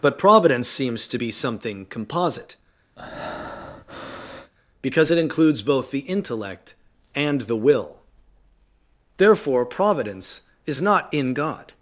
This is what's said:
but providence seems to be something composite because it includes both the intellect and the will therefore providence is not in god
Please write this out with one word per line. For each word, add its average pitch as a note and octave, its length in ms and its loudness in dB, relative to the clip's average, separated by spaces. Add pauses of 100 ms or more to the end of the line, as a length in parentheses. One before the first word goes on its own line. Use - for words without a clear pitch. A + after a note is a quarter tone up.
but C#3+ 160 2
providence E3+ 500 6
seems B2 400 -2
to B2 100 -4
be A#2 160 -4
something G#2+ 580 -4
composite D3 680 -4 (2250)
because D3+ 280 2
it E3+ 80 4
includes D#3 440 2
both C3 280 0
the C#3 100 -4
intellect A#2 760 -6 (400)
and C#3+ 280 0
the A2+ 140 -2
will A2 400 2 (1200)
therefore D3 480 4
providence B2 760 -2 (260)
is C3+ 140 -2
not F#3+ 320 2
in C3 220 0
god C3 480 -6